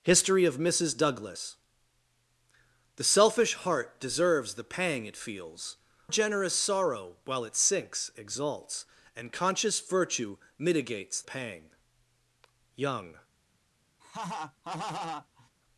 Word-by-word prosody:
History 180 +1 +7
of 160 -6 +1
Missus 170 -1 +2
Douglas. 145 -5 -2 1.4
"The - - -8
selfish 220 +3 +7
heart 175 -3 -3
deserves 130 -4 +1
the 120 - -10
pang 160 -10 -2
it 105 - -13
feels; 100 -8 -10 0.3
Generous 200 -5 +1
sorrow, 180 - +1
while 130 -3 -4
it 110 - -12
sinks, - - +3
exalts, 130 +8 -6 0.3
And 115 +1 -12
conscious 190 +4 +2
virtue 145 - -1 0.2
mitigates 135 - -1
pang." 115 -12 -10 1.1
YOUNG. 120 - -5
145 Hz, 90 wpm, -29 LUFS, 115-180 Hz, 1.4 s, History